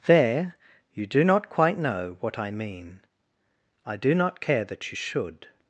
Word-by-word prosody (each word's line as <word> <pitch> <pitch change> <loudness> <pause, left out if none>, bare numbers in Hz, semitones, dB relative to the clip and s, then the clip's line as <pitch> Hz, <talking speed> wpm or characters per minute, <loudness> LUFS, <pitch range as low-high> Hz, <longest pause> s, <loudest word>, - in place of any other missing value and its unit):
There, 165 +2 +5 0.3
you 105 - -7
do 135 +9 +4
not 195 +4 +4
quite 165 +1 +3
know 90 - -4
what 115 0 -5
I 105 -1 -4
mean, 95 -4 -10 0.8
I 105 -1 -7
do 135 - +2
not 180 +1 +1
care - - +1
that - - -9
you - - -9
should. - - -6
115 Hz, 170 wpm, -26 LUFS, 100-165 Hz, 0.8 s, There